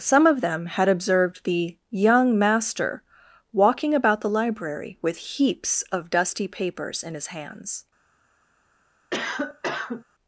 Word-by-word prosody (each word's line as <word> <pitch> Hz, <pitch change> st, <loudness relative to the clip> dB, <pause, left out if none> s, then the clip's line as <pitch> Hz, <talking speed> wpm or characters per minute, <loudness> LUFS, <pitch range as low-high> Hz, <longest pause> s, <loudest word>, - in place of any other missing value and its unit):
Some 280 Hz, +3 st, +6 dB
of 310 Hz, -6 st, +5 dB
them 170 Hz, 0 st, -2 dB
had 190 Hz, +3 st, +1 dB
observed 185 Hz, -1 st, +2 dB
the 175 Hz, -1 st, -2 dB
"young 230 Hz, +4 st, +5 dB
master" 220 Hz, -, +1 dB, 0.5 s
walking 235 Hz, +9 st, +4 dB
about 220 Hz, -7 st, +3 dB
the 210 Hz, -, -2 dB
library 215 Hz, -6 st, -3 dB
with 165 Hz, +7 st, -5 dB
heaps 280 Hz, -2 st, +1 dB
of 175 Hz, -3 st, -4 dB
dusty 180 Hz, +4 st, 0 dB
papers 185 Hz, -2 st, -6 dB
in 165 Hz, -1 st, -10 dB
his 150 Hz, -2 st, -6 dB
hands. 190 Hz, +6 st, -9 dB
195 Hz, 115 wpm, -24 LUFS, 175-225 Hz, 0.5 s, Some